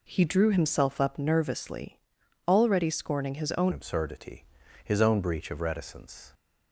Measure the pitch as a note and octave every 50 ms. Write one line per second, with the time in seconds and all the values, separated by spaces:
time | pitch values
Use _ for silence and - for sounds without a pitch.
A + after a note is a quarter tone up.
0 | _ - - - F3+ D#3+ - F#3 G#3+ A3 G3+ F#3 D#3+ D3+ - - C#3 C#3 - -
1 | C#3 C#3 - - C#3 D3+ D#3+ E3 D#3 - B2+ - - - - A1+ - - _ _
2 | _ _ _ _ _ _ _ _ _ - F#3 G#3 A#3 A3+ G#3 F3+ E3+ D#3+ - -
3 | - - D3 C#3+ C#3 C3+ C#3 D3+ D#3+ C#3+ - - F3+ F#3 D3+ C#3 - - - E2
4 | D#2 D2 D2 - - - A#1+ - _ _ _ _ _ - - - _ - G#2+ G2+
5 | A2 A2 A2 G2+ F2+ F2+ E2 D#2 - - D#2 D2+ E2 E2 D#2 D2+ D2 - - B1
6 | G#1+ - - - - - _ _ _ _ _ _ _ _